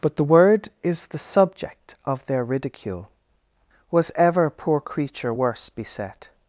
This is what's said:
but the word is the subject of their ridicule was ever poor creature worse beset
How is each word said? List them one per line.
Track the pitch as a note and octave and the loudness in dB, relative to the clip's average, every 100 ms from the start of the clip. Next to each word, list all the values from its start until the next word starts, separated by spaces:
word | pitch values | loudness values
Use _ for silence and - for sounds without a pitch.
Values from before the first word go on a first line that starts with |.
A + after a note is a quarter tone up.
but | D3+ | -4
the | - | -2
word | D3 E3 F#3+ G#3+ - _ | 4 6 6 4 -2 _
is | F3 E3+ - | -4 -4 -6
the | D#3 | -6
subject | - G3 F#3 - D3 - - - | 0 2 2 0 -14 -14 -20 -12
of | - C3+ | -8 -6
their | - C3+ | -4 -4
ridicule | A#2 C3+ C3+ - G#2+ F2+ G#2+ _ _ _ _ _ _ _ _ | -2 -4 -6 -10 -10 -10 -14 _ _ _ _ _ _ _ _
was | E3+ E3 | 0 0
ever | - F3 F3 D#3 | 2 2 4 0
poor | - - D3 | -2 -2 -2
creature | - - C#3+ - B2 | -2 -6 -6 -4 -6
worse | A#2 B2+ A2 - | -2 -2 -2 -8
beset | - G#2+ - G2 - - _ | -8 -8 -6 -8 -12 -20 _